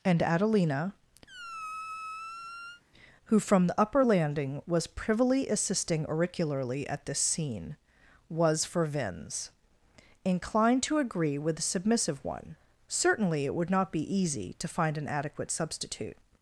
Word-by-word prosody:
And 175 -3 +4
Adelina, 170 -2 +2 2.3
who 220 -2 +5
from 190 -1 +5
the 170 - -2
upper 235 +6 +5
landing 150 - +2
was 170 -1 +1
privily 255 +4 +1
assisting 175 -6 +1
auricularly 145 -5 -2
at 145 0 -6
this 140 +1 -1
scene, 120 - 0 0.5
was 160 -1 +3
for 170 -2 0
vins, 140 - -5 0.7
inclined 220 +7 +3
to 305 0 +2
agree 165 - -1
with 160 +2 -2
the 165 - -4
submissive 195 -5 +1
one. - - -9 0.3
Certainly 195 - +2
it - - -2
would 170 +2 -2
not 190 0 +2
be 165 +4 -2
easy 135 - -2
to - - -4
find 160 -2 -1
an 150 -3 -5
adequate 145 0 -5
substitute. - - -4
170 Hz, 130 wpm, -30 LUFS, 150-200 Hz, 2.3 s, who